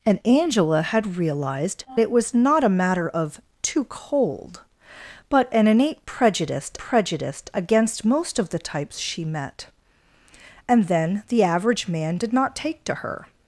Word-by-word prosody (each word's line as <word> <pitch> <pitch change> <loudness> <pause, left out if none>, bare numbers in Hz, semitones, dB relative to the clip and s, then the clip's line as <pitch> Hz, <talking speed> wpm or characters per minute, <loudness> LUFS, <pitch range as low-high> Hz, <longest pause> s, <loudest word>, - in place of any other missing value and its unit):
And 210 -4 +3
Angela 230 - +4
had 205 +1 -1
realized 145 0 -3 0.2
it 225 - +3
was 235 0 +1
not 275 +5 +5
a 225 - +5
matter 185 -2 +1
of 160 -2 -5 0.2
"too 310 -4 0
cold," 280 +1 -4 0.7
but 265 -3 +4
an 220 -1 +5
innate 260 +8 +3
prejudice 170 - 0
prejudice 165 - -2
against 220 +3 +1
most 300 +5 +1
of 200 -8 -1
the 170 - -4
types 145 -2 -7
she 170 - -4
met. 150 -3 -8 1.0
And 235 -6 +4
then 175 +3 0
the 230 -3 +4
average 195 +7 +1
man 165 -1 -3
did 230 +5 -4
not 265 +1 +1
take 310 +1 -6
to - - -3
her. - - -9
210 Hz, 150 wpm, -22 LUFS, 165-240 Hz, 1.0 s, not